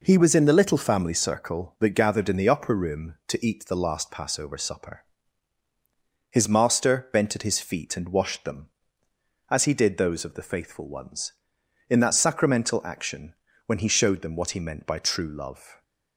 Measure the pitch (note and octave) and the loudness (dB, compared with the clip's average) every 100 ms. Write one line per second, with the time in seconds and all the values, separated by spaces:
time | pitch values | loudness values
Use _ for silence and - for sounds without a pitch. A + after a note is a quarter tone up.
0 | - F#3+ E3+ E3 D3 E3 G3 C#3+ - G2+ | 6 6 6 6 6 6 4 0 2 0
1 | E2+ E2+ - C#2+ - E2+ F2 _ A2 G2 | 0 -2 -4 -6 -6 -8 -8 _ 2 4
2 | G#2+ G#2+ G2 F#2 G2 C#3+ - G#2 E2+ D2 | 2 2 -2 2 2 2 0 -2 -2 -6
3 | D#2+ - - B2 A#2 - - F2+ F2 D#2 | -10 -14 -8 -4 -4 -4 -6 -4 -2 -4
4 | - - D2 - D2 C#2+ - D2+ - - | -8 -10 -8 -8 -10 -8 -8 -10 -14 -20
5 | _ _ _ _ _ _ _ _ _ _ | _ _ _ _ _ _ _ _ _ _
6 | _ _ _ B2 G#2 G#2+ A#2+ - C3+ C3 | _ _ _ 0 4 4 4 4 2 0
7 | - G#2+ G#2 - G#2+ - - F2+ - - | 0 0 0 -4 -4 -4 -4 -8 -6 -8
8 | F2 F#2+ - - - C#2 D2+ _ _ _ | -2 0 0 -6 -10 -12 -18 _ _ _
9 | _ _ _ _ _ C3 D3 C3 G#2+ F#2 | _ _ _ _ _ 0 0 2 2 2
10 | F#2 E2 E2+ - - F#2 F2 - D2 C#2 | -2 -2 -8 -14 -8 -8 -8 -14 -12 -14
11 | C2 - - _ _ _ _ _ _ B2 | -12 -12 -12 _ _ _ _ _ _ 2
12 | A#2 - E3+ - D#3 B2 A#2 A#2 F2 - | 4 4 2 2 2 2 0 -4 -6 -10
13 | - D2 D#2 _ _ _ - G#2+ G#2 - | -10 -10 -16 _ _ _ -4 -2 0 2
14 | A2 F#2 E2 E2 E2+ G2 E2 D2+ - D#2 | 2 0 -6 -6 -6 -6 -8 -10 -8 -4
15 | - - D#2+ D2 C2 B1+ - - _ _ | -4 -4 -6 -8 -12 -14 -20 -20 _ _
16 | _ | _